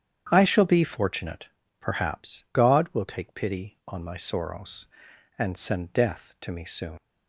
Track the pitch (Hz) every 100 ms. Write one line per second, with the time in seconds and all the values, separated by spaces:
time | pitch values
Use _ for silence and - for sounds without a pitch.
0 | _ _ - 180 196 - 185 175 165 -
1 | 98 - 82 80 - _ _ _ - -
2 | 82 - - - _ - 120 139 165 117
3 | 95 - - - 104 95 101 _ - 92
4 | 85 87 - 95 82 85 87 - - _
5 | - - _ - 104 90 - 92 87 -
6 | 117 82 - _ - 87 82 - 85 82
7 | _ _